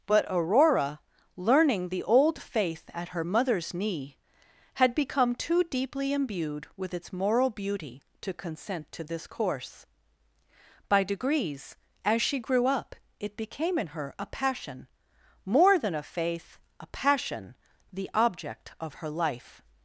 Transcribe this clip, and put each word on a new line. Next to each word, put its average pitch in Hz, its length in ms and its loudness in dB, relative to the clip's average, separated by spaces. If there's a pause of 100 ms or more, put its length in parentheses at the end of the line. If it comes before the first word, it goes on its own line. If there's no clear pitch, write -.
But 208 220 4
Aurora, 180 680 4 (380)
learning 214 520 4
the 180 120 -2
old 285 400 4
faith 175 520 -2
at 170 160 -8
her 170 140 -2
mother's 202 520 0
knee, 170 420 -4 (580)
had 254 200 2
become 262 400 2
too 349 300 0
deeply 269 500 -2
imbued 175 520 -2 (100)
with 185 180 -6
its - 180 -8
moral 220 380 2
beauty 196 520 -6 (200)
to 190 100 -4
consent 165 600 -8
to 165 120 -8
this 165 220 -6
course. - 600 -4 (1000)
By 196 160 4
degrees, 196 720 -4 (300)
as 226 160 2
she 277 180 -2
grew 247 280 2
up, 262 280 -2 (240)
it 202 160 -6
became 320 420 -2
in 185 100 -2
her 143 320 -8
a - 80 -6
passion; 143 600 -4 (580)
more 330 340 6
than 185 160 0
a 147 80 -2
faith, 170 560 -4 (200)
a 165 80 -12
passion; 127 680 -2 (360)
the 190 220 -6
object 202 680 -2
of 156 160 -8
her 156 140 -6
life. 151 520 -4 (220)